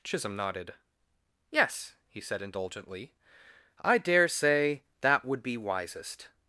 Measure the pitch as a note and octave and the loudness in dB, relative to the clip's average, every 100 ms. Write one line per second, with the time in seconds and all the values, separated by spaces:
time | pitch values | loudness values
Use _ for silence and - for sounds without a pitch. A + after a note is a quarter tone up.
0 | - F#3 G#2 G2+ G2 F#2 E2+ - _ _ | -4 -4 -4 -4 -4 -6 -10 -16 _ _
1 | _ _ _ _ _ D4+ F#3 - - _ | _ _ _ _ _ 0 2 0 -14 _
2 | _ G#2 - G2+ G2 G2 F#2 G#2+ F#2 F#2 | _ -16 -8 -6 -6 -6 -6 -8 -12 -12
3 | B2+ _ _ - - - _ _ - A#3+ | -12 _ _ -20 -20 -20 _ _ 2 2
4 | - F3 E3+ - D3 D3 D3 C#3+ _ _ | 4 4 4 4 4 4 2 -2 _ _
5 | C3+ C#3+ B2+ C3 B2 A#2+ G2+ F#2 F2 E2+ | 2 2 2 -4 -4 -4 -2 -4 -4 -10
6 | - - - _ | -14 -16 -20 _